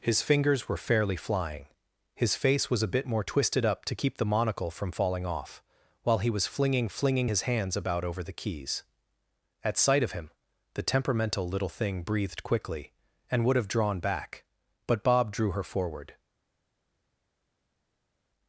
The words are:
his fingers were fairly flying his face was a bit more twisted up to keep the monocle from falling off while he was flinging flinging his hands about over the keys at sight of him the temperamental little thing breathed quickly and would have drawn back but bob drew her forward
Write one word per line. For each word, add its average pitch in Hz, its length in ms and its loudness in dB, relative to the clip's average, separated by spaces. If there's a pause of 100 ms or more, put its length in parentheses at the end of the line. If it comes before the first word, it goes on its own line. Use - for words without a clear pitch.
his - 220 0
fingers 143 440 2
were 92 200 -4
fairly 107 280 4
flying 80 520 -4 (480)
his - 200 2
face 139 360 0
was 110 100 2
a 98 120 0
bit 127 120 0
more 110 180 0
twisted 120 440 0
up 101 180 0
to - 160 -6
keep 135 160 -2
the 107 160 0
monocle 104 400 0
from 92 220 -4
falling 92 340 0
off 80 380 -6 (400)
while 113 160 4
he 117 100 2
was 104 160 0
flinging 135 420 0
flinging 131 420 0
his 107 160 0
hands 104 340 0
about 87 260 -2
over 87 180 -4
the 92 140 -8
keys 76 480 -6 (800)
at 107 140 0
sight 139 260 4
of 107 80 -2
him 80 200 -8 (420)
the 95 100 -4
temperamental 113 640 0
little 95 220 -2
thing 98 320 -2
breathed 101 420 -2
quickly 85 480 -2 (400)
and 117 140 2
would 127 100 4
have 110 140 0
drawn 104 320 0
back 92 420 -6 (420)
but 113 160 2
bob 123 300 4
drew 104 200 0
her 92 120 -2
forward 80 520 -4 (2250)